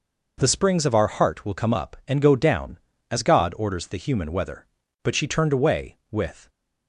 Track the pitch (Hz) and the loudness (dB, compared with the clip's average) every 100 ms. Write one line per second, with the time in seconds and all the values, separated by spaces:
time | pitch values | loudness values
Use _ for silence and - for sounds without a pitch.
0 | _ _ _ - 131 - 196 180 143 110 | _ _ _ -2 -2 2 2 2 2 4
1 | 107 - 131 76 104 98 113 110 - - | 2 2 0 0 -8 -4 -2 -2 -4 -14
2 | - 139 143 131 160 95 67 - _ _ | -4 2 4 4 2 0 -6 -14 _ _
3 | _ 117 - 160 87 87 107 90 - 95 | _ -4 2 2 2 -2 -4 -4 -8 -8
4 | - 120 78 90 76 69 _ _ _ _ | -4 -4 -2 -4 -6 -10 _ _ _ _
5 | - - 151 - 160 135 151 87 65 _ | -4 -2 -4 -2 0 2 0 0 -6 _
6 | _ 107 80 - _ _ _ _ | _ -4 -4 -8 _ _ _ _